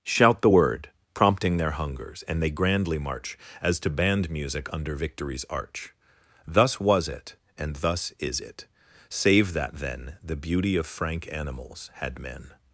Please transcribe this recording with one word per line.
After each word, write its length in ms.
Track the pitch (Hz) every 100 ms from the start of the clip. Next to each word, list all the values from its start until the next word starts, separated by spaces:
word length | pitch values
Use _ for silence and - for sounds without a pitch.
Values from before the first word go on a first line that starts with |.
Shout 380 | - - 117 117
the 80 | 113
word 420 | 92 71 62 - _ _ -
Prompting 420 | 101 98 95 87
their 140 | 80
hungers, 520 | 76 76 65 - - -
and 120 | 82
they 100 | 80
grandly 460 | 73 92 98 87 78
march, 400 | 71 65 - - - -
As 180 | 87 87
to 80 | 90
band 400 | 73 95 98 82
music 420 | 78 69 73 69
under 240 | 78 76 73
Victory's 480 | 78 - 73 67 -
arch. 440 | 71 - - - _ _ _ _ _ -
Thus 320 | 87 127 -
was 280 | 101 95 80
it, 260 | 62 - - _ -
and 180 | 76 73
thus 360 | 85 85 - _
is 200 | - -
it; 260 | 53 - - _ _ _ _
save 420 | - 101 98 98
that 220 | 80 67 76
then 400 | 69 62 62 -
The 140 | 82 76
beauty 400 | 80 87 98 90
of 80 | 80
frank 420 | - 82 82 -
animals 600 | 78 73 64 64 57 - -
had 220 | 67 65
men. 360 | 64 60 69 - _